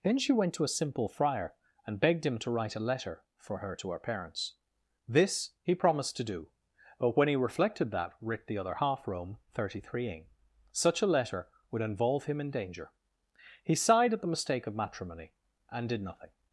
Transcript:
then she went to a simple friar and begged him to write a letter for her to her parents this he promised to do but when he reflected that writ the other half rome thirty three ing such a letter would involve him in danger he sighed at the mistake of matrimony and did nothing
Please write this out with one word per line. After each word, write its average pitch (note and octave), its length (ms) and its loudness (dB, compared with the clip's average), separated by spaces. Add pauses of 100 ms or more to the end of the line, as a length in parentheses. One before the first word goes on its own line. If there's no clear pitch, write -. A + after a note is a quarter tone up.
then A3 140 4
she C4+ 160 4
went G3+ 220 4
to - 80 0
a - 140 0
simple C3+ 300 0
friar B2+ 460 0 (320)
and G#2 140 -4
begged E3 260 4
him B2 140 0
to A#2+ 120 -4
write A2+ 240 -2
a A2 120 -2
letter B2 360 -4 (140)
for G2 220 -8
her G2 160 -6
to F#2 160 -8
her E2+ 80 -6
parents F#2+ 540 -6 (540)
this E3 440 2 (100)
he F3 140 2
promised D#3 420 2
to C3 60 -4
do F#2 260 -6 (500)
but A#2+ 180 2
when D3 100 8
he D3 80 2
reflected C3 560 0
that F2+ 300 -4
writ A2 260 -6
the G#2+ 100 -4
other F#2 180 -4
half C3+ 340 -2
rome F#2 300 -6 (120)
thirty G2+ 320 -6
three A#2+ 260 -6
ing E2 160 -12 (460)
such - 300 2
a F#3 120 4
letter A2+ 360 0 (200)
would A2+ 120 -2
involve A#2 460 0
him D3 120 -4
in C#3+ 100 -6
danger F#2 420 -8 (680)
he D#3+ 140 2
sighed A3+ 380 6
at G#3+ 80 -4
the F#3+ 60 -4
mistake D3 400 -2
of G#2 80 -6
matrimony F2 580 -8 (360)
and A#2+ 200 -6
did A2+ 120 -2
nothing F#2 280 -10 (240)